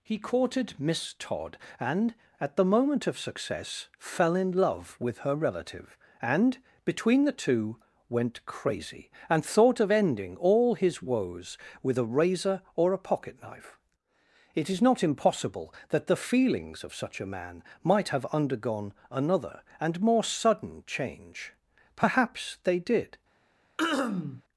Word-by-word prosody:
He 220 - -4
courted 250 +2 -1
Miss 160 +4 -2
Todd, - - -8 0.2
and 220 +9 0 0.2
at 140 -2 -5
the 195 - +6
moment 250 +7 +3
of - - -2
success - - -6
fell 175 -2 +1
in 185 0 +1
love 170 - 0
with 120 -1 -4
her 140 0 -1
relative, 150 +1 -5 0.2
and, 255 +5 +3 0.3
between 230 +10 +4
the 285 - +2
two, 115 -5 -1 0.3
went 120 -1 -2
crazy, - - -6 0.2
and 160 -3 +3
thought 235 +6 +6
of 210 -3 +3
ending 125 - +2
all 225 +5 +5
his 185 -4 0
woes 90 -8 -4 0.3
with 130 -1 0
a 125 - +2
razor 180 - +1
or 175 +3 +4
a 190 - -1
pocket - - -4
knife. - - -17 0.8
It - - -1
is 190 +2 -2
not 250 -4 +5
impossible 150 -7 0 0.2
that - - 0
the - - +4
feelings 95 - +1
of - - -12
such - - -8
a - - -6
man 90 -3 -11 0.2
might 190 +3 +4
have 140 -3 -2
undergone 110 -9 -2 0.2
another 150 +8 -1 0.2
and 170 +3 -2
more 225 0 +5
sudden 215 +2 0
change. - - -7 0.4
Perhaps 255 -2 +1
they 180 -2 +2
did. 220 +6 -1
180 Hz, 140 wpm, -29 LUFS, 130-220 Hz, 0.8 s, the